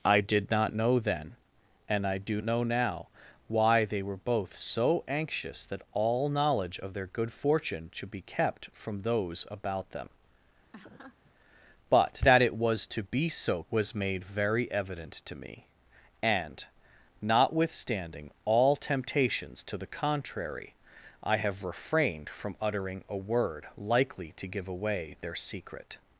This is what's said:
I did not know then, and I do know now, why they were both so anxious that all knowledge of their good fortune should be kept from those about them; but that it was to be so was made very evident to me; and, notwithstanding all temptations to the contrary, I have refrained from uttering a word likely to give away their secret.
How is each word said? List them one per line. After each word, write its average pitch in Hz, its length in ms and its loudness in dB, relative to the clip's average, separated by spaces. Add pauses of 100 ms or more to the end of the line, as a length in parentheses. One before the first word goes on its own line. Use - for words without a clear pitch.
I 104 180 6
did 104 280 2
not 110 240 2
know 117 260 4
then, 90 320 -2 (560)
and 101 180 0
I 98 120 0
do 104 240 -2
know 117 200 0
now, 117 460 -2 (380)
why 110 380 4
they 101 160 -2
were 98 160 -4
both 110 400 -2
so 143 500 2
anxious 143 600 -4
that - 160 -8 (100)
all 120 360 0
knowledge 143 500 0
of 95 160 -8
their 98 120 -4
good 113 240 -4
fortune 120 640 0
should 98 180 -10
be 95 120 -8
kept - 500 -2
from 101 300 -8
those 98 480 0
about 95 400 -4
them; 62 180 -8 (1800)
but - 360 6
that 127 180 10
it 113 140 4
was 113 320 2
to 110 160 -4
be 143 240 -2
so 92 400 0
was 107 260 0
made 98 300 -2
very 104 460 0
evident 92 420 -4 (120)
to - 100 -10
me; - 320 -14 (560)
and, 90 420 0 (560)
notwithstanding 107 1120 0 (140)
all 127 300 4
temptations 131 920 -2
to - 120 -6
the 92 100 -8
contrary, 87 840 -4 (500)
I 110 140 2
have 98 260 -2
refrained 90 680 -2
from - 320 -8
uttering 95 440 -2
a 104 100 -4
word 98 500 -2 (100)
likely 107 600 0
to 98 100 -6
give 92 200 -6
away 92 540 -4
their 85 140 -8
secret. - 640 -8 (220)